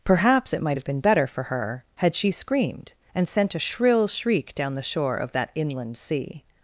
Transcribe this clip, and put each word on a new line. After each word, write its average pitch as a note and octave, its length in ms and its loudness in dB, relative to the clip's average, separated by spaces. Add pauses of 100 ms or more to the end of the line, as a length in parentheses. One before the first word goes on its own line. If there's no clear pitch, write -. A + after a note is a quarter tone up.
Perhaps A3+ 500 4
it - 80 -2
might D3 160 0
have C3+ 100 -8
been C#3 140 -2
better E3 280 4
for - 160 -6
her B2 400 -4 (120)
had F3 200 2
she G3+ 160 2
screamed, G3 600 -2 (200)
and F3+ 140 0
sent G3+ 280 0
a D#3 40 -4
shrill A#3 480 2
shriek - 460 -2
down C#3 220 -4
the C3+ 60 -6
shore C3 360 -2
of B2 160 -6
that B2+ 220 -4
inland B2+ 420 -4
sea. - 460 -6 (200)